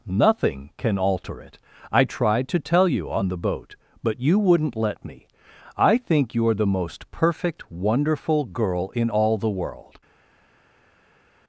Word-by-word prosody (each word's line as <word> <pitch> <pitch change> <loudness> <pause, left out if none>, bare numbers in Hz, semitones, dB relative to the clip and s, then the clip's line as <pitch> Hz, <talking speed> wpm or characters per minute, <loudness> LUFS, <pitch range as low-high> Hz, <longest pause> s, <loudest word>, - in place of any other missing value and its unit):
Nothing 95 - +1
can 105 -4 0
alter 95 -1 -2
it. - - -20 0.3
I - - +5
tried 115 +5 0
to 175 - +1
tell 175 +4 +3
you 165 - -2
on 95 - 0
the 90 0 -4
boat, 85 - -5 0.3
but 110 0 -2
you 160 +11 +3
wouldn't 170 - +3
let 110 -2 -3
me. - - -14 0.5
I 220 - +5
think 150 - 0
you're 115 -1 +2
the 105 0 0
most 95 -3 -3
perfect, 170 - -2
wonderful 145 - 0
girl 95 -3 -3
in 120 -1 0
all 110 0 +2
the 110 +2 -1
world. 95 -3 -7
115 Hz, 150 wpm, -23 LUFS, 95-155 Hz, 0.5 s, I